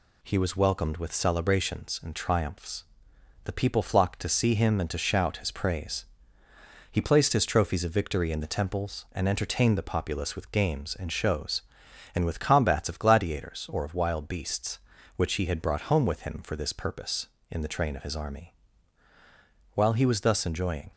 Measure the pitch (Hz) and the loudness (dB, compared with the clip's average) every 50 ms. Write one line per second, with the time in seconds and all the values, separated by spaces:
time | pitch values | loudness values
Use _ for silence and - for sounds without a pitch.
0 | _ _ _ _ _ - 104 95 92 87 - 92 98 95 92 - 85 78 80 85 | _ _ _ _ _ -2 0 0 0 0 2 2 4 4 4 2 -2 -2 -2 -4
1 | 85 80 - - - 92 85 85 85 98 98 95 - - - 80 - - - - | -6 -6 -6 0 0 2 2 2 2 2 2 2 0 -4 -6 -8 -8 -10 -10 -10
2 | - 85 80 - - - 90 85 78 73 90 - - - - - - _ - _ | -8 -10 -10 -6 -2 0 0 2 0 -2 -6 -10 -14 -12 -14 -14 -14 _ -20 _
3 | - - _ - - - - - - - - - - 120 - 113 95 - - 104 | -20 -20 _ -20 -20 -20 -20 -10 -10 -8 -4 0 0 2 2 0 0 4 4 4
4 | 92 - - - - 104 - - - 117 117 104 117 110 107 98 87 80 - 82 | 4 4 0 -8 -4 -4 -2 0 2 2 4 4 4 4 4 2 0 -2 -2 -4
5 | - - - 98 90 76 - - - - - - - 95 85 76 - - - - | -2 2 2 2 2 2 -2 -4 -10 -10 -6 -2 0 0 0 0 -4 -6 -10 -10
6 | - - - _ - _ _ _ _ _ - - - - - - - - - 104 | -10 -14 -20 _ -20 _ _ _ _ _ -20 -20 -20 -20 -20 -20 -20 -2 -2 -2
7 | - - 147 151 139 - - 107 - - - 113 101 - - 85 85 82 82 104 | 2 6 6 6 6 6 2 0 0 4 4 2 4 4 0 -2 -2 0 0 -2
8 | - - - 92 85 80 78 78 78 - - - 101 92 - 98 101 104 - - | -2 0 -2 -2 0 0 -2 -4 -4 -4 -2 -2 -2 -2 -2 -4 -4 -6 -10 -14
9 | - _ - 98 92 95 101 - 104 - - - 123 117 107 92 - - - 82 | -16 _ -4 -2 0 0 0 0 -2 -4 0 2 4 4 4 2 -2 -4 -4 -4
10 | - - 76 71 73 - - - - - - 104 101 90 76 71 73 76 - - | -4 -4 -4 -4 -4 -6 -8 -10 -12 -2 0 0 0 0 -2 -4 -6 -10 -10 -8
11 | 92 85 - - - 107 87 73 69 - - - - _ _ - - - - - | -8 -6 -4 0 0 0 0 0 -2 -6 -8 -8 -8 _ _ -20 -20 -20 -20 -20
12 | - - - 87 87 82 80 - - - 139 143 120 92 76 71 - - 82 - | -20 -4 -2 0 0 0 0 -4 2 4 6 6 6 4 2 2 0 -8 -8 2
13 | - 110 113 110 95 82 76 71 - - - - - - - - 73 76 82 87 | 6 6 6 6 4 0 -4 -6 -8 -12 -12 -14 -12 -8 -6 -6 -6 -4 -2 -2
14 | 85 85 82 78 76 - 92 85 - - - - - - - - _ _ - - | 0 0 0 -2 -4 -6 -8 -6 -6 -6 -8 -8 -8 -10 -12 -12 _ _ -20 -20
15 | - - - - 90 - - - 95 82 87 80 - 82 76 76 - - 147 156 | -20 -16 -2 -2 0 0 0 -2 0 -2 -2 -2 0 -2 -2 -2 0 2 2 4
16 | 131 90 76 - - 82 78 73 - - 78 76 73 - - - - 82 - - | 4 2 0 -2 -6 -10 -10 -10 -8 -8 -6 -6 -6 -6 -8 -4 -6 -6 -6 -6
17 | - - - - - _ _ _ _ _ - 85 76 76 - - 85 76 69 67 | -8 -8 -8 -8 -8 _ _ _ _ _ -6 -6 -4 -4 -2 -4 -4 -4 -4 -6
18 | - 73 76 78 76 73 69 71 87 - _ _ _ _ _ _ _ _ _ _ | -8 -6 -6 -6 -6 -6 -8 -10 -14 -18 _ _ _ _ _ _ _ _ _ _
19 | _ _ _ _ - - - - _ _ _ _ _ _ _ - 104 110 113 113 | _ _ _ _ -20 -20 -20 -20 _ _ _ _ _ _ _ 2 4 4 4 4
20 | 135 127 117 104 - 113 104 - - 87 80 80 92 90 82 71 - - _ | 4 4 2 4 2 2 2 2 0 -2 -2 -2 -2 -2 -2 -4 -8 -12 _